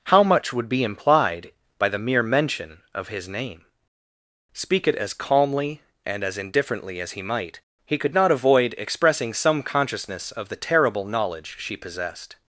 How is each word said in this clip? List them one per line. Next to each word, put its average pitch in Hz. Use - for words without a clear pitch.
How 196
much 185
would 117
be 127
implied 104
by 101
the 101
mere 120
mention 110
of 95
his 95
name! 98
Speak -
it 151
as 101
calmly, 143
and 101
as 95
indifferently 98
as 87
he 104
might, 98
he 151
could 151
not 185
avoid 127
expressing 120
some 156
consciousness 113
of 104
the -
terrible 120
knowledge 98
she -
possessed. 87